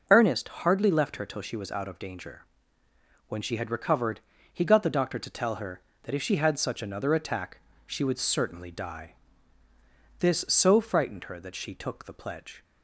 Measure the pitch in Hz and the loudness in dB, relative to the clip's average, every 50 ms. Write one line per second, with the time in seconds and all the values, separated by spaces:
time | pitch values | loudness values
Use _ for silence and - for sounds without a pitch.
0 | _ _ 196 226 233 175 120 - - - - - - 170 196 190 208 208 165 156 | _ _ 8 8 8 6 2 0 -6 -10 -14 -2 2 2 2 4 4 2 4 2
1 | 143 - - - 104 - - 104 95 - - 107 98 - 110 101 98 98 90 _ | 0 0 -4 -10 -10 -8 -8 -10 -8 -6 -8 -8 -6 -6 -6 -6 -6 -8 -10 _
2 | - 95 90 90 - - - - - _ _ _ _ _ _ _ _ _ _ _ | -10 -10 -10 -12 -14 -14 -16 -16 -20 _ _ _ _ _ _ _ _ _ _ _
3 | _ _ _ _ _ _ 120 107 104 - 117 107 117 104 117 - - - 160 127 | _ _ _ _ _ _ -6 -4 -2 -2 -2 -2 -2 -4 -4 -6 0 0 2 2
4 | 120 110 110 - _ _ _ _ _ _ _ - 175 151 214 214 - 165 147 143 | 2 -2 -2 -4 _ _ _ _ _ _ _ -4 4 6 6 6 6 2 0 0
5 | 127 - - 113 - - - - 127 117 110 101 107 95 90 - _ _ _ _ | 0 0 -4 -8 -8 -10 -8 -6 -4 -4 -4 -4 -6 -8 -10 -12 _ _ _ _
6 | _ - 131 143 - - 208 147 151 156 147 - - 131 113 - 117 101 101 101 | _ -6 -6 -4 0 0 0 2 2 0 0 0 -4 -4 -4 -6 -6 -6 -6 -2
7 | 120 143 156 160 156 - 123 101 - - - _ _ _ _ _ _ - - - | 0 2 0 0 0 -2 -6 -6 -6 -10 -14 _ _ _ _ _ _ -12 -4 -2
8 | 143 131 127 - - - - 156 127 95 87 87 90 90 85 - 95 87 80 80 | 0 0 0 2 2 2 2 2 0 -2 -4 -12 -12 -12 -8 -8 -8 -8 -8 -12
9 | 82 82 - _ _ _ _ _ _ _ _ _ _ _ _ _ _ _ _ _ | -14 -16 -18 _ _ _ _ _ _ _ _ _ _ _ _ _ _ _ _ _
10 | _ _ - - - 175 165 - - - - - - 185 202 226 208 - - 165 | _ _ -6 0 0 2 2 0 0 2 4 6 8 8 6 6 4 2 0 0
11 | 139 - 104 92 - - 92 87 87 92 - - - - 95 _ - 131 - - | 0 0 -6 -12 -12 -12 -12 -10 -12 -12 -12 -10 -10 -10 -10 _ -8 -8 -8 -8
12 | - - 82 - - 104 85 80 - - - - _ _ _ _ | -16 -18 -16 -12 -10 -10 -10 -10 -14 -18 -20 -20 _ _ _ _